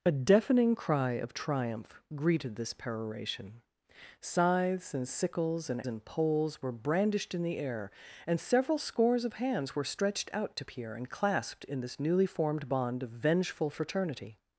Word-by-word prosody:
A 175 - +6
deafening 220 - +6
cry 145 - +1
of 120 0 -4
triumph 120 -6 -4
greeted 150 -6 +1
this 115 +1 -4
peroration, 110 -1 -6 0.6
scythes 180 -1 +2
and 130 -2 -2
sickles 165 +1 -1
and 125 +1 -3
and 110 -3 -6
poles 155 -1 0
were 130 -1 -3
brandished 190 - +1
in 175 - -2
the 170 - -2
air 110 -7 -5 0.3
and 170 0 +1
several 260 +5 +3
scores 240 -3 +3
of 235 - -3
hands 240 - -2
were 145 - 0
stretched 200 +7 -1
out 210 0 -3
to 140 - -4
Pierre 120 -5 -9
and 125 +3 -8
clasped 200 -1 -1
in 140 -1 -5
this 125 0 -7
newly 175 +7 +4
formed 155 -5 -2
bond 125 -1 -1
of 125 - -6
vengeful 155 +5 +1
fraternity. 155 - -4
155 Hz, 160 wpm, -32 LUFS, 125-185 Hz, 0.6 s, A